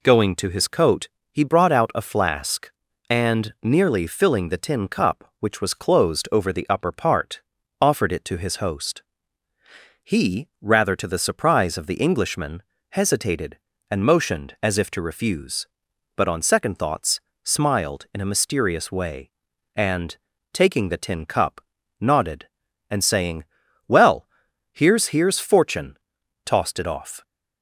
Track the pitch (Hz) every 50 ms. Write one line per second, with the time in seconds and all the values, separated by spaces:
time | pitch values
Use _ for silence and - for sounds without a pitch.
0 | _ 131 123 113 107 95 90 - - 95 90 98 - - - - 165 135 95 -
1 | - - _ _ _ _ _ 147 151 131 160 170 180 180 151 120 113 - - -
2 | - - - 107 95 82 76 71 69 - - - - - _ _ _ _ _ _
3 | _ _ 120 120 120 117 113 113 107 110 - _ - 110 135 170 196 180 120 95
4 | 85 80 - - 196 190 135 101 87 82 85 87 - - 151 117 98 - - -
5 | - 101 80 _ - _ _ _ - 104 - - 101 92 - _ - - 185 160
6 | 104 82 80 - - - - 107 90 95 87 87 - - 98 - - 87 - -
7 | - 165 135 85 - _ - - _ _ _ _ _ _ _ _ 135 143 147 -
8 | 117 85 90 - _ - 98 85 92 92 - - - 90 76 69 - - - -
9 | _ _ _ _ _ _ _ _ _ _ _ _ _ _ - - - _ _ _
10 | _ - 196 233 185 101 90 107 151 _ _ _ - 104 110 110 107 98 92 -
11 | - 90 90 90 - - - - - 156 165 127 95 85 - 92 76 90 92 -
12 | 127 165 185 127 92 - - 92 80 73 78 92 _ _ _ _ _ _ - 190
13 | 202 - 151 113 - 101 85 73 80 73 - _ _ _ _ _ _ _ 104 98
14 | 98 135 170 170 - - 92 76 69 69 - _ - 110 98 104 98 - - 98
15 | 85 82 80 - - 113 90 73 67 65 - - - _ _ _ _ _ _ _
16 | _ _ _ - 98 92 82 82 82 - 220 - - 113 90 - 90 76 78 -
17 | - - - - _ _ _ _ _ - - - 147 147 135 110 82 71 71 69
18 | - _ - 101 98 98 101 - - - 147 139 117 95 85 80 - - 98 92
19 | 90 82 71 67 67 _ _ _ _ _ _ _ _ _ _ 107 104 95 92 90
20 | 85 80 - _ _ _ _ _ _ _ - - 180 190 - 131 101 87 85 -
21 | - - 95 82 80 - - 127 92 73 _ - _ _ _ _ _ _ _ _
22 | 104 123 147 139 101 82 76 69 - _ _ _ _ _ _ _ _ _ 104 101
23 | 92 - 117 98 87 87 82 80 80 _ _ _ _ _ _ _ _ - 113 165
24 | 233 165 80 60 _ _ _ _ _ _ _ _ _ _ _ - 143 170 220 226
25 | - - - 151 170 196 - - - - 214 190 147 - - 87 71 67 - _
26 | _ _ _ _ _ _ _ _ _ - - 101 85 - - - 85 85 78 -
27 | - - - - _ _ _ _ _ _ _ _